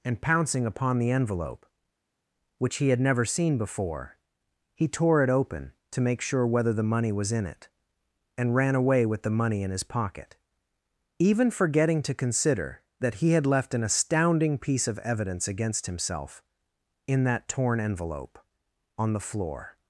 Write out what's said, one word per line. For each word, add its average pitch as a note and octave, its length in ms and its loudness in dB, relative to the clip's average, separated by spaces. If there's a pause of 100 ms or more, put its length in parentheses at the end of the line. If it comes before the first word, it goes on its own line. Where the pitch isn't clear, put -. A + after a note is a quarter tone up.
And A#2+ 160 -4
pouncing D#3 460 0
upon B2 320 -2
the A#2+ 140 2
envelope, F#2+ 560 -2 (880)
which B2+ 200 -2
he C#3 120 2
had B2 120 4
never B2 260 2
seen D#3+ 320 0
before, E2 580 -6 (580)
he D#3+ 140 0
tore D#3+ 340 2
it B2+ 60 4
open E2+ 440 -2 (180)
to - 100 -4
make B2 220 0
sure B2+ 240 0
whether A#2 260 2
the G#2+ 100 0
money A2+ 300 0
was G2+ 180 -2
in A2+ 140 0
it, - 240 -10 (720)
and A#2+ 160 0
ran C3+ 200 2
away B2+ 300 4
with G#2+ 180 -2
the A2 80 -2
money A2 320 0
in F#2+ 80 -4
his F#2+ 120 -4
pocket, - 540 -6 (800)
even A3 320 4
forgetting D#3+ 500 2
to C3 140 -4
consider A2+ 680 -2 (200)
that A#2+ 160 -2
he E3 160 2
had D#3+ 120 2
left C3+ 300 0
an A#2 80 0
astounding D#3 760 2
piece C3 320 -2
of G#2+ 120 -4
evidence G#2 460 -4
against G#2+ 380 -4
himself E2+ 580 -8 (640)
in C3+ 180 2
that B2 240 0
torn A#2+ 300 0
envelope E2+ 600 -4 (580)
on A2 160 0
the G#2 80 -2
floor. D#2+ 560 -8 (120)